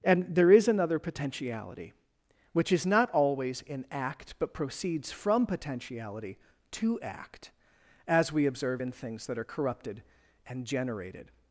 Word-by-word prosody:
And 180 -1 +3
there 180 0 +8
is 215 +2 +10
another 175 -8 +3
potentiality 135 -8 -7 0.6
which 165 +3 +1
is 180 -1 +3
not 220 +6 +5
always 135 -3 +1
in 135 -3 -10
act, 135 -1 -7
but - - -3
proceeds 155 +1 -5
from 225 +4 +2
potentiality 120 - -8 0.3
to 225 +1 -1
act; - - -13 0.6
as 165 -1 +4
we 150 -2 +2
observe 130 -1 -2
in 125 -1 -5
things 115 -3 -10
that 125 - -5
are 115 - -5
corrupted 130 -1 -5 0.4
and 125 0 -9
generated. 115 -8 -6
140 Hz, 140 wpm, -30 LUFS, 125-175 Hz, 0.6 s, is